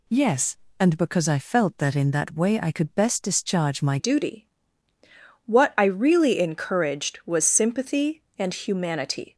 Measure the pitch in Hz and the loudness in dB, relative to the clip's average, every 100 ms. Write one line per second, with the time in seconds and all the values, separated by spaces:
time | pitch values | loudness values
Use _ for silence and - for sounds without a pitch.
0 | _ 233 269 135 - - - _ 185 160 | _ 2 2 0 -4 -6 -20 _ 2 2
1 | 170 185 156 143 - 247 190 - 143 139 | 0 0 2 0 2 0 0 0 -2 2
2 | 139 143 147 156 185 220 170 - 156 - | 0 0 -4 -2 0 0 -2 -2 -2 0
3 | 220 - 208 - - 180 147 139 143 139 | 0 0 -4 -4 -2 0 0 0 -2 -2
4 | 226 285 160 - _ _ _ _ _ _ | -2 -2 -2 -8 _ _ _ _ _ _
5 | _ - - _ - 226 285 - 196 190 | _ -20 -20 _ 2 4 4 2 0 2
6 | 277 349 302 170 175 156 - 185 151 143 | 2 4 4 2 -2 -4 -4 -2 -2 -2
7 | - - - 170 - - 220 240 262 285 | -8 -10 -4 0 2 2 0 -2 -4 -2
8 | 294 311 _ - 190 - - 190 175 160 | -2 -4 _ -6 -6 -4 -4 -4 -2 -4
9 | 135 - - | -4 -8 -10